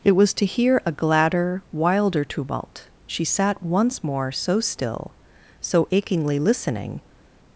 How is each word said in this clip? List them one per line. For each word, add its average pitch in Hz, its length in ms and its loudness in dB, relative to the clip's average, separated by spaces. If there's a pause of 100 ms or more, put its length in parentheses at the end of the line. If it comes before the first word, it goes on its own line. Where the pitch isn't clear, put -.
It 202 100 6
was 202 220 6
to - 100 0
hear 247 400 2
a 165 80 -2
gladder, 165 800 0
wilder 175 520 2
tumult - 640 -8 (200)
she - 160 -4
sat 202 380 0
once 196 420 0
more 135 260 -2
so 180 300 -2
still, - 540 -6 (460)
so - 320 0
achingly 156 480 0
listening.... 110 600 -2 (540)